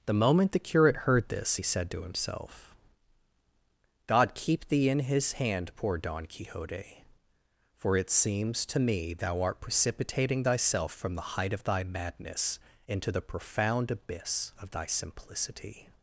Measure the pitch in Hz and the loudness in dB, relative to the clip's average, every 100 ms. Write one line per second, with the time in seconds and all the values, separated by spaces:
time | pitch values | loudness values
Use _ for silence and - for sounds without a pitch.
0 | - 104 113 170 196 - - 160 156 - | 0 4 6 6 4 0 2 6 6 4
1 | - 127 - 98 - - - 95 90 90 | 4 4 2 -4 0 0 0 0 -2 -6
2 | 85 87 - - - - - - _ _ | -6 -6 -6 -6 -10 -16 -20 -20 _ _
3 | _ _ _ _ _ _ _ _ _ _ | _ _ _ _ _ _ _ _ _ _
4 | - 113 117 - - 160 - 147 135 143 | 2 4 4 2 -2 -2 2 2 4 2
5 | 131 139 - - 123 95 85 - 110 85 | 2 0 0 0 0 0 -4 -4 -2 -2
6 | 82 80 82 - - 87 80 87 - - | -4 -8 -10 -12 -10 -10 -8 -10 -12 -20
7 | - - _ _ _ _ _ _ 101 95 | -20 -20 _ _ _ _ _ _ 2 2
8 | 92 - 113 101 110 120 - 123 123 98 | 6 4 4 0 -2 -2 -2 2 2 0
9 | 82 85 92 90 92 - - - 120 - | -4 -4 -2 0 -2 -4 0 2 2 0
10 | 127 - 131 131 127 123 - 95 92 - | -4 -2 0 0 0 2 2 2 -4 -6
11 | 95 87 - - 95 101 - 95 92 90 | -6 -6 -6 -4 -2 -2 -2 -2 -2 -6
12 | 87 - - 85 - - - _ - 101 | -8 -8 -8 -2 -2 -4 -12 _ -6 -4
13 | 117 92 - - - - 107 120 123 127 | -2 -4 -4 -10 -6 -2 0 0 -2 -6
14 | - 87 - - - - 98 82 80 - | -6 -10 -4 -4 -4 -10 -10 -8 -4 -4
15 | 85 - - - - - 101 - - - | -4 -12 -10 -4 -4 -6 -14 -16 -20 -20